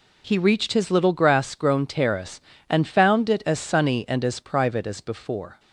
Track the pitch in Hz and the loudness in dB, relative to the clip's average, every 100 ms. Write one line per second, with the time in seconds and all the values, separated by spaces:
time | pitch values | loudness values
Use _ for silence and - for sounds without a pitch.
0 | _ _ - 202 185 214 - 226 190 180 | _ _ -2 0 2 0 0 -2 0 2
1 | 185 170 156 139 127 - 147 139 139 - | 2 4 4 4 0 -2 0 0 -2 -2
2 | 127 98 92 - _ - _ 160 156 - | -2 -2 -6 -18 _ -20 _ 0 2 4
3 | 190 220 220 208 - 156 - 160 147 123 | 4 4 0 -2 -2 -4 -2 0 0 -2
4 | - 131 123 - - 139 127 113 104 101 | -2 -2 -2 -6 -6 -2 0 -2 -6 -10
5 | - 110 - 113 87 - _ | -10 -10 -8 -8 -10 -18 _